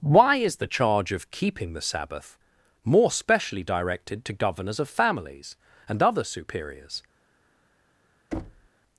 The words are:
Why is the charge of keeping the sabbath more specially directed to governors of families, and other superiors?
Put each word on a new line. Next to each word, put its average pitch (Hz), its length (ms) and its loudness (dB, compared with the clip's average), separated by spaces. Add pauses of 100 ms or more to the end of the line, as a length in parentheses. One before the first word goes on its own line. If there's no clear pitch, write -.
Why 214 360 6
is 226 180 0
the - 100 -6
charge 104 460 2
of 90 180 -6
keeping 110 440 -4
the 80 80 -8
sabbath 73 540 -8 (480)
more 175 280 4
specially - 520 -2
directed 90 640 -4
to 110 80 -8
governors 98 460 -4
of 143 100 -4
families, 87 680 -2 (320)
and 107 140 -2
other 202 220 2
superiors? 73 800 -10 (1900)